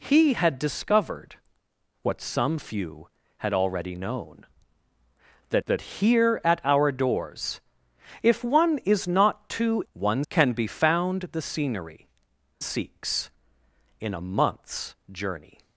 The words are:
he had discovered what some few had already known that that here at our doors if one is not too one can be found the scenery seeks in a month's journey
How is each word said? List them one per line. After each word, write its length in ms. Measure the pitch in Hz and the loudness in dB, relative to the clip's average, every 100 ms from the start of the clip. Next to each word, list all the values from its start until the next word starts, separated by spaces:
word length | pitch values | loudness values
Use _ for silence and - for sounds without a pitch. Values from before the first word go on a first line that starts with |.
he 300 | - 302 311 | 4 4 4
had 240 | 240 170 131 | 4 0 0
discovered 760 | 151 - - 208 131 78 - - _ _ _ _ _ _ | -4 -4 2 2 2 -10 -12 -20 _ _ _ _ _ _
what 200 | - - | -2 -2
some 360 | - 143 127 156 | -4 0 0 -2
few 500 | - 104 85 78 - _ _ _ | -4 -6 -6 -8 -18 _ _ _
had 160 | 107 | 0
already 420 | 95 95 90 90 | 2 2 0 -4
known 520 | 90 98 123 80 76 - _ _ _ _ _ _ _ _ _ _ | -6 -4 -6 -8 -16 -20 _ _ _ _ _ _ _ _ _ _
that 160 | 110 | 0
that 160 | - 98 | 2 -2
here 600 | - - 208 240 233 226 | -2 0 2 4 2 2
at 160 | 165 170 | 0 2
our 260 | 139 143 147 | 2 4 2
doors 720 | 131 131 98 78 73 - - _ _ _ _ - - | 0 0 0 -4 -8 -10 -10 _ _ _ _ -20 0
if 200 | 226 226 | 2 2
one 360 | 240 294 339 302 | 2 4 4 0
is 280 | - 208 180 | 0 0 2
not 400 | 180 202 - _ | 2 2 0 _
too 380 | - 233 226 - | -2 0 0 -4
one 300 | - 101 117 143 | -2 0 0 0
can 220 | - 135 | 2 4
be 160 | 117 110 | 2 -4
found 540 | - 156 170 180 185 175 | 0 2 2 -2 -4 -4
the 100 | 160 | -6
scenery 640 | - - 143 104 82 78 _ _ _ _ _ _ | -6 -4 -2 -4 -6 -14 _ _ _ _ _ _
seeks 720 | - 127 - _ - - - _ _ _ _ _ _ _ | -6 -6 -6 _ -8 -8 -8 _ _ _ _ _ _ _
in 140 | 107 | -6
a 80 | 92 | -6
month's 760 | 90 98 139 - - - - - - | -4 0 0 -2 -14 -12 -12 -16 -20
journey 480 | 95 98 82 73 _ _ | -8 -6 -6 -12 _ _